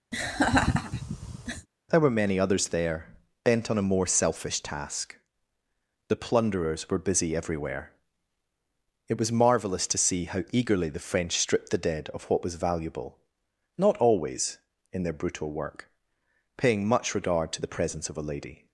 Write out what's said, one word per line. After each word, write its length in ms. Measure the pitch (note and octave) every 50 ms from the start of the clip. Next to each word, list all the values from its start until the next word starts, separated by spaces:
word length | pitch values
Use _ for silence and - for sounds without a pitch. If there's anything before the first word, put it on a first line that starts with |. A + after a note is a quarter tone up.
| _ _ - - - - - - - - - - - - - - - - - - - - - - - - - - - - - - - _ _ _ _ _
There 100 | - E3
were 200 | D3+ C#3 A#2 A2
many 180 | G#2 G2+ F#2+ F#2
others 300 | F#2+ F#2+ G2+ F#2 - -
there, 400 | - E2+ E2+ E2 D#2+ D#2+ D#2+ - - - _ _ _ _
bent 260 | _ A#2+ A#2 A#2 A2 -
on 80 | A2+
a 140 | G#2 G2 G2
more 160 | G2 F#2 F#2
selfish 540 | - - - F#2+ E2 D#2+ - - F2 - -
task. 560 | - - - D2 C#2+ C#2+ - - - _ - _ _ _ _ _ _ _ _ _ _ _ _ _ _ _ _ _ _
The 80 | _ G#2+
plunderers 760 | - - - B2+ A#2 A2+ A2 F#2+ F#2 E2+ D#2+ D#2+ D#2+ - -
were 120 | G2 F2+
busy 360 | E2+ G2+ F#2 - F2 E2 D#2
everywhere. 580 | E2 D#2+ - E2 D2 D2 C2+ C2 C#2 C#2+ - _ _ _ _ _ _ _ _ _ _ _ _ _ _ _ _ _ _ _ _ _ _ _ _
It 100 | A#2 A2
was 140 | A2+ G#2+
marvellous 560 | A#2 A2+ A#2+ A#2+ B2 A2+ G#2 G2+ F2+ F2+ - -
to 100 | - -
see 280 | - - F#2+ F2+ E2+
how 180 | D#2+ - F#2+ E2+ -
eagerly 360 | - B2 A#2+ - G#2 F2+ E2+ D#2
the 180 | C#2+ E2+ -
French 300 | - - F#2 F2 F2 -
stripped 340 | - - - - - - -
the 140 | - F2+ -
dead 240 | F2 D#2+ D#2 C#2 -
of 200 | - - - -
what 140 | G2 - -
was 100 | F#2 E2+
valuable, 640 | D#2+ F#2 F2 F2 E2+ E2 D#2+ - C#2+ B1 C2+ _ _ _ _ _ _ _ _ _ _ _ _ _
not 220 | - F#3 G#3 G3+ -
always, 600 | A#2+ A#2+ A2 F2+ D2 C2+ B1+ - - - - _ _ _ _ _ _ _
in 100 | - F#2
their 100 | F2 E2+
brutal 380 | D#2 D2 F2 E2+ - - D#2 D2+
work, 400 | D2+ D#2 D2 D2 - - - _ _ _ _ _ _ _ _ _ _ _ _ _ _
paying 300 | - - B2 A2 G2+ G2+
much 300 | G#2+ B2 A#2+ - - -
regard 360 | G#2 E2+ F#2+ F2 E2 D#2+ D#2+ -
to 60 | -
the 140 | D#2+ - -
presence 340 | - F2 D#2+ - D#2 - -
of 80 | D2
a 120 | D#2 D2+ D2+
lady. 380 | D2 C#2+ - A#1+ - - _ _